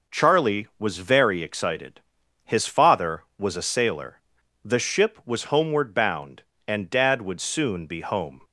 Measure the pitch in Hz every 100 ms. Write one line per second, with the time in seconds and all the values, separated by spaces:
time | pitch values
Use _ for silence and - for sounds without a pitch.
0 | _ - 151 180 123 101 104 _ 107 85
1 | 90 135 120 90 80 - 92 80 67 _
2 | _ _ _ _ - 113 - - 160 123
3 | 85 82 _ - 98 85 - - 117 76
4 | 64 _ _ _ _ _ 104 120 - -
5 | 220 - - 117 - 147 160 147 131 98
6 | 107 80 71 65 _ _ - 104 90 127
7 | 131 131 95 87 - - 143 90 80 82
8 | - 104 76 65 _